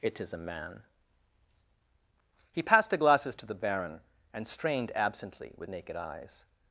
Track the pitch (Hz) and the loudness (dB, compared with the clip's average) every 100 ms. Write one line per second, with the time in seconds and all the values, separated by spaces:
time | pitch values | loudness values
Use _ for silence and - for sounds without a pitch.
0 | 113 - 95 85 85 82 82 - - _ | -2 -4 -8 -6 -6 -8 -8 -12 -20 _
1 | _ _ _ _ _ _ _ _ _ _ | _ _ _ _ _ _ _ _ _ _
2 | _ _ _ _ _ - - 220 214 175 | _ _ _ _ _ -6 6 6 6 6
3 | 151 139 139 - 107 98 107 98 87 80 | 8 8 4 -8 -8 -4 0 0 -2 -8
4 | _ _ _ 113 113 - 165 135 117 - | _ _ _ -10 -8 -4 -2 0 -2 0
5 | 104 - 101 - - - 87 92 85 85 | 0 -2 -12 -12 -16 -12 -10 -8 -8 -8
6 | 82 76 - - - _ _ | -8 -10 -14 -18 -20 _ _